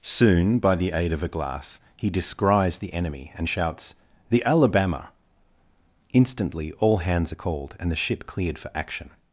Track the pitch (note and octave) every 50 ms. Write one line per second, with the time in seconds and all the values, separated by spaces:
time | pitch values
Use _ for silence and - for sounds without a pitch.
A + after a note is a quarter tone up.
0 | - - - - A#2+ A2 F#2 E2+ F2 G2+ A#2 A#2+ G2 F#2+ F#2+ E2+ F2+ F2+ E2 E2
1 | F2 E2+ D#2+ D2 D#2 D#2 - E2 D2 C2+ C2 C2+ - - - - _ _ _ _
2 | - G2+ E2+ F#2 E2+ - - - G2+ G2 G2+ G2+ F#2+ F2+ E2+ - G#2 F2+ - F2
3 | F2+ E2 C#2+ C2+ C2+ - - - E2 D#2+ - G2 F2 D#2+ D2+ - - - - _
4 | _ _ _ _ _ _ A#2 A#2+ - A#2+ D#3 E3 C#3+ A2 E2+ G2 G2 F#2+ D#2+ A1
5 | - - _ _ _ _ _ _ _ _ _ _ _ _ _ _ _ _ _ _
6 | _ _ - B2+ B2+ B2 - - G2+ D2 - E2 D#2 D#2 - - A2 A2 A2 F#2+
7 | E2 F2+ F2 E2+ E2 - - - - F#2 D#2+ C#2+ C#2 C#2 - - F2 F2 D#2+ -
8 | - - A#2 - - - - G2+ F#2 E2+ D2 - - - - D#2+ D2+ - - -
9 | - C#2 - _ _ _